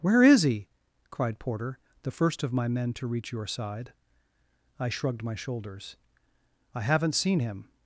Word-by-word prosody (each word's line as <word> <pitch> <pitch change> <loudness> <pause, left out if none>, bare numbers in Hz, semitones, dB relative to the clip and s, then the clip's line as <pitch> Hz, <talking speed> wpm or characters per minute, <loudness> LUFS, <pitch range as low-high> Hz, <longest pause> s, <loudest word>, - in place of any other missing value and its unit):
"Where 210 +8 +6
is 275 - +11
he?" 110 -9 0 0.4
cried 115 -2 -3
Porter, 125 +2 -6 0.2
the 135 - -4
first 165 0 0
of 135 -4 -2
my 125 -2 0
men 120 0 -2
to 125 - -7
reach 120 -2 -5
your 110 -3 -6
side. 105 +6 -7 0.9
I 125 - -2
shrugged 120 -1 -3
my 115 -1 -5
shoulders. 105 -4 -9 0.8
"I 125 - -4
haven't 155 +6 +2
seen 190 -2 +3
him." 105 -5 -6
120 Hz, 170 wpm, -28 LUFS, 110-145 Hz, 0.9 s, is